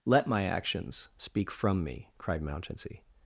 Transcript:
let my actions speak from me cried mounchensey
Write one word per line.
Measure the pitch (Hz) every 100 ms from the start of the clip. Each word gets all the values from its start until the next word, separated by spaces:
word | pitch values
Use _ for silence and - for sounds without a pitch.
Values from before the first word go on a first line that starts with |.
let | - 131 147
my | 107
actions | 95 87 - 90 - - - -
speak | - 107 98
from | - 101 95
me | 78 58 - _
cried | - 80
mounchensey | 76 73 - - - - - -